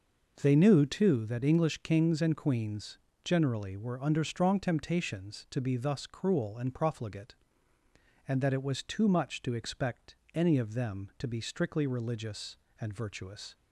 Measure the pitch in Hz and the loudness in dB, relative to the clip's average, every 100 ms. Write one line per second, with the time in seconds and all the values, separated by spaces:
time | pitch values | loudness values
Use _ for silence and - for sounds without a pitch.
0 | _ _ _ - 143 143 202 175 143 - | _ _ _ 0 4 8 8 8 6 4
1 | 208 127 110 120 139 165 160 - - 160 | 4 4 0 -2 2 4 2 -2 0 2
2 | 160 160 165 151 151 120 107 104 - - | 4 2 0 0 0 0 -2 -6 -10 -20
3 | _ _ - 175 147 113 98 98 117 127 | _ _ -2 2 2 0 -6 -8 -8 -4
4 | 143 156 151 - 180 196 - 156 - 175 | 0 0 -2 0 2 2 0 -2 -2 -4
5 | - 101 98 - - 143 127 127 139 135 | -4 -8 -10 -16 -8 -4 -2 -2 -2 -4
6 | - - 185 175 104 113 127 - 160 - | -8 -4 0 0 -2 -4 -6 -2 -2 -2
7 | 110 98 107 - _ _ _ _ _ _ | -10 -10 -16 -20 _ _ _ _ _ _
8 | _ _ - 131 139 135 135 131 - - | _ _ -2 0 2 0 -2 -4 -6 0
9 | 214 175 135 - - 120 - - 127 - | 4 4 0 -6 -4 -6 -6 -4 -4 -4
10 | - _ _ 160 175 139 110 113 117 98 | -20 _ _ 0 4 4 0 -4 -4 -6
11 | 98 _ 127 117 - - 175 160 143 123 | -10 _ -6 -6 -8 -4 -2 0 -2 -2
12 | 117 117 110 104 - - _ _ 110 98 | -4 -6 -8 -10 -14 -16 _ _ -10 -6
13 | 107 - 95 104 - - _ | -8 -8 -12 -14 -18 -20 _